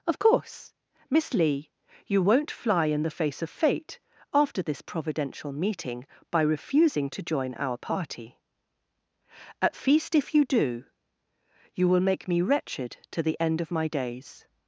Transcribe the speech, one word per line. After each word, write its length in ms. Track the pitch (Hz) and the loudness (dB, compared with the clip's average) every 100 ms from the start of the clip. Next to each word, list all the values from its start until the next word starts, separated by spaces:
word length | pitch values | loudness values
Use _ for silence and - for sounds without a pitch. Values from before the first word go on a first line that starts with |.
| - | -2
Of 120 | - | 4
course, 540 | 440 370 - - - _ _ _ _ | 4 4 0 -18 -20 _ _ _ _
Miss 240 | 311 - | 0 2
Lee, 360 | 190 160 139 147 _ _ - _ | 2 2 0 -6 _ _ -20 _
you 140 | 196 | 2
won't 300 | 180 247 311 | 4 2 0
fly 360 | - 233 180 156 | -6 0 2 2
in 160 | 151 | 0
the 80 | 156 | -2
face 300 | - 151 - | -2 -4 -2
of 80 | 165 | -10
Fate, 500 | - 302 175 - - _ _ _ | 0 0 0 -6 -20 _ _ _
after 280 | 285 285 - | 0 2 -2
this 200 | 165 139 | -4 -6
providential 720 | - 170 151 151 143 - 143 | -6 -6 -4 -2 -4 -6 -8
meeting, 540 | 139 190 202 131 120 127 - _ | -2 -2 -2 -6 -8 -10 -20 _
by 120 | 165 | 0
refusing 680 | 156 156 - 285 330 156 139 | 2 0 0 2 4 2 -4
to 120 | - | -6
join 320 | 170 147 131 | -4 -2 -2
our 220 | - 139 123 | -4 -4 -4
party; 640 | - 208 160 - 113 _ _ _ _ _ _ _ _ _ _ - - - | -4 -4 -4 -10 -14 _ _ _ _ _ _ _ _ _ _ -20 -20 -4
at 140 | 180 | -4
feast 400 | - - 302 - | -2 2 2 2
if 180 | 311 - | 0 2
you 120 | 302 | 2
do 400 | 269 247 139 120 - _ _ _ _ _ _ _ _ | 2 2 0 -4 -10 _ _ _ _ _ _ _ _
you 140 | - 180 | -2 2
will 140 | 180 | 4
make 260 | 190 190 - | 2 0 0
me 140 | 175 | 0
wretched 560 | 185 285 - - 123 - _ | 2 0 -2 -8 -8 -10 _
to 120 | - | -4
the 160 | 156 - | -2 0
end 220 | 165 160 | 0 0
of 100 | 165 | -2
my 160 | 170 160 | -2 -2
days. 600 | 147 123 123 - - _ _ | -4 -4 -8 -14 -20 _ _